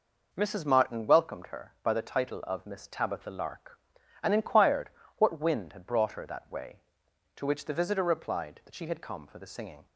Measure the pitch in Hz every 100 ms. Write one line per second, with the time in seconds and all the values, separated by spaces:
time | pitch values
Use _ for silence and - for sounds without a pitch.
0 | _ _ _ - 202 202 147 131 - 117
1 | 110 160 - 90 87 60 - _ 113 110
2 | 110 135 131 98 - 92 101 98 - -
3 | 110 98 104 95 80 65 - - _ _
4 | _ - 160 214 - 220 175 90 - _
5 | - _ 208 147 160 135 82 92 90 120
6 | 107 - 78 73 - 78 64 - _ _
7 | _ _ _ - 143 147 - 143 175 196
8 | 175 156 - 90 76 - - - 156 160
9 | - 85 71 90 95 - 104 73 -